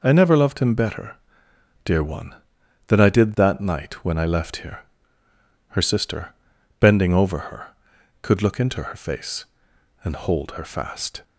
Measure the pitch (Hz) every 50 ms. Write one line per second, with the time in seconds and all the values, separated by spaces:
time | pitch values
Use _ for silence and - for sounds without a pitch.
0 | - 131 143 170 185 170 165 147 143 139 - - 135 120 113 117 117 107 - -
1 | - - - _ _ _ _ _ _ _ _ _ _ _ _ _ _ - 85 80
2 | 76 76 73 - 120 - - - _ _ _ _ _ _ _ _ _ _ 113 101
3 | 104 101 95 120 113 110 107 - 98 98 - - 101 95 85 69 69 - - -
4 | - 90 82 80 82 82 85 82 80 - - - - 78 - - _ _ _ _
5 | _ _ _ _ _ _ _ _ _ _ _ _ _ _ - 98 87 - 104 104
6 | - - - - 85 - _ _ _ _ _ _ _ _ _ _ - 107 104 101
7 | 95 87 90 92 98 95 90 73 - - - - - - _ _ _ _ _ _
8 | _ _ _ _ - - 104 95 104 101 - - 123 127 - - - - - -
9 | - - 69 - - - - - - _ _ _ _ _ _ _ _ _ _ _
10 | _ 92 78 - - - 87 73 69 - - - 78 - - - - - - -
11 | - - - - - _ _